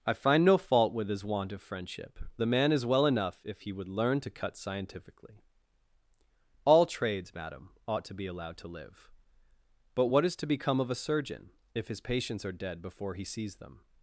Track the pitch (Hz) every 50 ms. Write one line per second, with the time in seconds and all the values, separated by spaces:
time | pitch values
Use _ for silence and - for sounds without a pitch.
0 | _ 113 110 - - 135 143 160 170 185 190 170 - - 127 117 113 101 107 117
1 | 107 98 104 98 101 104 104 101 98 95 101 95 - - 98 92 90 - - -
2 | - - _ - - - - - 113 113 123 127 139 151 156 139 120 120 131 135
3 | 147 147 131 110 98 90 - _ _ - 101 _ - 104 95 98 92 92 95 104
4 | 113 123 135 143 - 113 - - - 98 - - - 101 95 98 95 - - 92
5 | - - _ - - - 107 104 _ _ _ _ _ _ _ _ _ _ _ _
6 | _ _ _ _ _ _ _ _ _ _ _ _ _ 143 156 165 175 - - -
7 | 123 110 104 95 87 - - 87 80 78 - 65 80 92 - _ _ - 107 107
8 | - - 107 95 98 92 90 90 85 82 82 - - 87 85 82 71 50 95 -
9 | - - - - _ _ _ _ _ _ _ _ _ _ _ _ _ _ _ 123
10 | 127 117 123 143 160 180 170 - - 147 147 131 - 143 135 131 131 123 123 -
11 | - - 151 156 139 - 76 52 - - _ _ _ _ _ 117 107 - 110 -
12 | _ - 123 127 - - 117 101 - 98 92 85 98 92 85 85 82 92 - _
13 | 101 98 90 92 95 - - 117 110 101 87 - - 71 64 - _ _ _ _